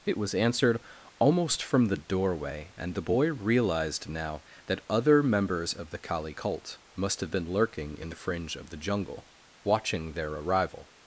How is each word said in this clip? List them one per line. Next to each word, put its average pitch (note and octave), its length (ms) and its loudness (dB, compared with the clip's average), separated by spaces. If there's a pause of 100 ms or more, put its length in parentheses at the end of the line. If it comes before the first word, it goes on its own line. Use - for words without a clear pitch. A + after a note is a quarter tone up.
It - 120 0
was G#2 160 -2
answered A#2 460 4 (400)
almost E3 420 4
from - 240 4
the G2 120 0
doorway, D2+ 760 -2
and F2 200 -6
the F#2+ 60 -2
boy B2 300 2
realized G2 760 0
now D#2 320 -6 (240)
that F#2+ 240 -4
other C#3+ 320 6
members G2 520 2
of D#2 180 -10
the E2+ 80 -10
Kali D#2+ 340 -4
cult - 460 -6 (180)
must F#2+ 260 -2
have F2 100 -4
been E2+ 180 -2
lurking D#2 480 0
in E2 120 -10
the D#2+ 60 -10
fringe E2+ 400 -6
of - 140 -14
the E2 80 -10
jungle, G2 500 -4 (360)
watching F#2 500 0
their D#2 180 -4
arrival. E2+ 580 0 (160)